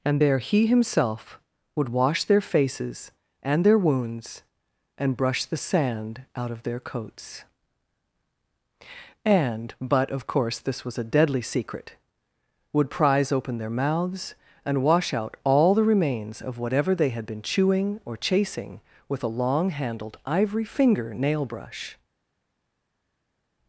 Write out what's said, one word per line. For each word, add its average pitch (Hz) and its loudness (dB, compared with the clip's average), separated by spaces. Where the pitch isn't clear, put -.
And 147 2
there 139 4
He 208 2
Himself 170 0
would 139 0
wash 127 0
their 202 4
faces 131 -2
and 156 0
their 214 6
wounds 123 -2
and 135 0
brush 131 0
the 165 -6
sand 120 -2
out 120 -4
of 113 -10
their 120 -4
coats - -10
and 123 2
but 131 0
of 135 -6
course 117 0
this - -6
was 123 -6
a 120 -4
deadly 139 2
secret - -6
would 147 2
prize 139 2
open 127 -2
their 110 -6
mouths 160 -2
and 143 0
wash 165 2
out 113 -4
all 151 6
the 220 4
remains 139 0
of 120 -6
whatever 135 0
they 156 2
had 117 -6
been 107 -8
chewing 190 0
or 117 -8
chasing 123 -2
with 139 -4
a 113 -2
long 131 0
handled 113 -6
ivory 202 0
finger 170 2
nail 143 -2
brush. - -12